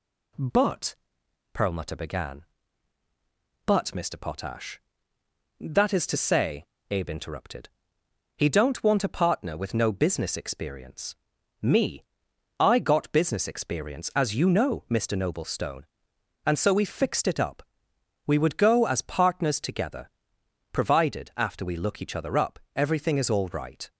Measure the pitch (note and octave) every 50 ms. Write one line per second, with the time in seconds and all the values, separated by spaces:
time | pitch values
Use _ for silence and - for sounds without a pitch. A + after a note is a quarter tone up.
0 | _ _ _ _ _ _ _ - C#3 B2 _ B3 C4+ F#3 C#3 - - - - _
1 | _ _ _ _ _ _ _ _ _ _ _ - A2+ F#2 E2+ E2 D#2+ - D#2+ D2+
2 | E2+ D#2 - F#2 D#2+ C#2 C#2 C#2+ - _ _ _ _ _ _ _ _ _ _ _
3 | _ _ _ _ _ _ _ _ _ _ _ _ _ - G3+ F3 - - - F2+
4 | E2+ - - - - - D2 - - D2 A#1+ - - - - - _ _ _ _
5 | _ _ _ _ _ _ _ _ _ _ _ _ - E3 D3+ G3 G#3 G#3 - F3+
6 | - - - - - - F3+ D3 G2+ E2 D2 C#2+ - _ _ _ _ _ G#2 G2
7 | F#2 E2+ D#2+ D2+ - E2 D2+ C2 _ - - A#1+ - - _ _ _ _ _ _
8 | _ _ _ _ _ _ _ - D3+ D3 - G3 A3+ C#4 B3+ - - G#3+ G#3+ G3
9 | - F#3+ - - F3 E3+ E3 - - F2 D#2 D#2+ G2 - - A2+ A#2 A2+ G#2 F#2
10 | C#3+ F#3 - - G2+ E2+ - - - - - - E2 D2 C#2 C2+ B1+ C2 - -
11 | - - - _ _ _ _ _ _ _ _ _ - A2+ D#3+ A#3 A3 G2+ C#2+ -
12 | _ _ _ _ _ _ _ _ _ _ _ _ D3 F#3 A#3 B3+ D3 - D3 D3+
13 | - - - D3 F3 - A2+ F#2 - - - - - - F2+ D#2+ D2 D2+ C#2+ D2
14 | F2 - - C#3 C3+ A2 G2+ A#2+ D#3+ F#3+ F3 F#3+ B3 C#4+ A3+ - _ _ A#2 A2+
15 | - - G#2 F#2+ F#2+ F2+ E2 E2 D#2+ - - - E2+ D2 C2+ C2+ C#2+ _ _ _
16 | _ _ _ _ _ _ _ _ _ D3 D3+ - - G3+ F#3+ G#3 G#3+ - - -
17 | C4+ B3+ - - - F#3+ E3 - A2 D2 C2+ - - _ _ _ _ _ _ _
18 | _ _ _ _ _ - D3 D3+ D3+ D#3+ - - G3+ G#3+ A#3 A#3+ A#3 - C3 -
19 | - - - - F3+ F3+ F3 _ E3+ D3+ D3 - - - - - F2+ D2 - B2+
20 | - - _ _ _ _ _ _ _ _ _ _ _ _ - - A2+ - C#3+ D#3+
21 | E3 D3 - D#2 C#2 - _ - A2+ G#2 - - G2 F2+ F2 E2 F2+ G#2 - -
22 | F#2+ - - E2+ D2+ D#2 F#2 D3 B2 - _ - - _ _ C3+ D3 C#3+ D#3+ D3
23 | - E3 D3 C#3 B2+ - A2 G2+ F#2+ F2+ - D#2 C2 B1+ C2+ _ - - _